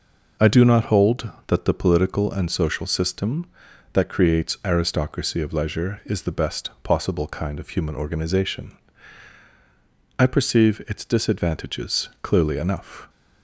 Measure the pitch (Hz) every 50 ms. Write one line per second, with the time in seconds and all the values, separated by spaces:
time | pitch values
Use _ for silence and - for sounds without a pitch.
0 | _ _ _ _ _ _ _ _ 107 107 107 127 120 120 120 113 104 - 110 101
1 | 101 107 120 - - 104 - - _ - - - - - 87 - - 90 87 85
2 | 92 92 - 101 101 - - 98 90 82 - - 85 78 - - 82 80 - -
3 | 92 - - - 101 107 131 165 175 _ _ _ - - - _ _ _ _ 98
4 | 90 - - - 92 85 82 82 80 - - - - 98 87 85 85 - - -
5 | 76 73 - - 78 - - 85 78 73 80 76 76 78 - 82 85 95 104 -
6 | _ - 107 92 - 90 80 - 78 73 - - - - - _ _ - 85 80
7 | - - 87 80 76 - - - 82 73 73 73 76 - - 90 80 76 73 64
8 | 73 73 80 80 80 80 90 95 95 - - - - 98 - _ _ _ _ _
9 | - - - - - - - - _ _ _ _ _ _ _ _ _ _ _ _
10 | _ _ _ - 127 131 - 139 - - - 117 110 110 104 - - - - -
11 | - _ 117 113 - - 104 - - 85 80 - - - - - 60 - - -
12 | - - _ _ - - 107 92 80 76 71 69 78 92 98 85 - - - -
13 | - _ _ _ _ _ _ _